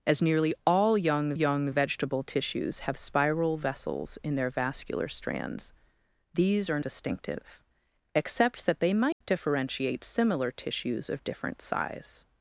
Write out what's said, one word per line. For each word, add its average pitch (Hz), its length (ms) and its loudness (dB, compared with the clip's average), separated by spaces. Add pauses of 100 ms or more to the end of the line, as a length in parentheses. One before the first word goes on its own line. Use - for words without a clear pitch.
As 151 160 2
nearly 160 340 4 (100)
all 202 320 6
young 147 360 2
young 143 380 2
vegetable 139 520 0
tissues - 580 -4
have 139 180 -4
spiral 156 600 0
vessels 135 640 -6
in 147 120 -2
their 127 160 0
vascular - 560 -2
strands, - 680 -6 (600)
these 196 360 2
are 147 120 0
distinctive, - 800 -6 (520)
except - 520 2
that 165 140 0
they 180 120 2
might 233 320 0
differentiate 135 800 0
similar 160 480 2
tissues - 560 -4
of - 160 -4
different - 380 -6
size. - 640 -6 (160)